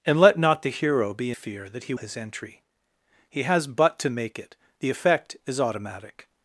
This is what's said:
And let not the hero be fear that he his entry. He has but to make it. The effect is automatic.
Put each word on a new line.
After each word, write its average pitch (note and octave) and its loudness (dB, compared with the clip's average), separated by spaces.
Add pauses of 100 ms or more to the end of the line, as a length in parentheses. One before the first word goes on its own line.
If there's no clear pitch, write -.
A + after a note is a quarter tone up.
And D3+ 2
let F#3+ 8
not D#3+ 2
the C#3 -4
hero B2+ 0
be B2 -4
fear G2+ -10
that A#2 -12
he C3+ -6
his A2 -10
entry. A2 -12 (680)
He C#3 -4
has E3+ 2
but C#3+ 2
to C#3+ 0
make A#2 -6
it. - -16 (240)
The C3 0
effect - 2 (100)
is C3 -4
automatic. G#2 -6 (160)